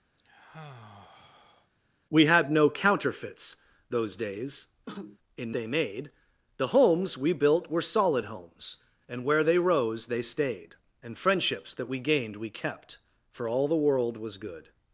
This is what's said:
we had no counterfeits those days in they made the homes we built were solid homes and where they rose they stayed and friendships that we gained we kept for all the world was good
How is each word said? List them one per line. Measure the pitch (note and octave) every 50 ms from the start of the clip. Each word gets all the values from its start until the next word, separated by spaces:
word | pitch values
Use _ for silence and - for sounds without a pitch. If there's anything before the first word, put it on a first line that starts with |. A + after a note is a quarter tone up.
| _ _ _ _ _ _ _ _ - - - D#3 D#3 D3 C3+ A#2+ A2+ G#2+ G2+ G2+ F#2 - - - - - - - _ _ _ _ _ _ _ _ _ _ _ _ _ _
we | D3+ D#3 D#3
had | D3+ E3+ F3 D3+ C#3
no | D3+ D#3 D3+ D3
counterfeits | D3+ - - G3+ G3+ D3+ - C3 - - - G#2 - - - - - _ _ _ _ _ _ _
those | B2 A#2+ A2+ G#2 F#2+
days | - A2+ G#2 G2 G#2 B2 C#3+ - - - _ _ _ _ - - G3+ - G3+ - _ _ _ _ -
in | B2+ A2+
they | A#2 B2+ A2+
made | A2 B2+ D#3+ D3 G#2 F#2+ A#2+ D3 C#3+ _ _ _ _ _ _ _ _ _
the | - C3
homes | B2+ - C4+ C4+ G3 E3 E3+ F#3+ F3+ -
we | C3 C3 E3+ F3+
built | C3+ C#3+ D3 D3+ F3 F#3 -
were | D3+ E3+
solid | D3+ - - A3+ G3 F3+ C#3+ B2 A2
homes | G#2 A2+ F#2 F2 E2+ _ _ - - - _ _ _ _ _ _ -
and | B2 B2 B2
where | C#3 D3 D#3 D3+
they | D#3 F3 F3+
rose | E3+ F3+ F3 D3 A#2+ A2+ A2+ A2+ -
they | - A#2+ A#2+
stayed | A#2+ - - - C#3+ C3 A2 F2+ E2+ - - _ _ _ _ _
and | - A#2 A2 -
friendships | - F#3 G3 F3+ - - B2 G2+ - - -
that | - B2
we | A#2 C3+ C3
gained | A#2+ C#3+ D#3 C#3+ A#2+ G#2+ G#2 G#2
we | A2+ A2
kept | - - - D3 A2 - - - - - _ _ _ _ _ _
for | - - B2
all | A2+ A#2 C3 C#3+ D3
the | E3
world | D#3+ D3 D3 C3+ C3 B2 A#2 A2+
was | A2 A2 A2+ G2+ -
good | G#2+ G2 E2+ D#2 D2 - _ _ _ _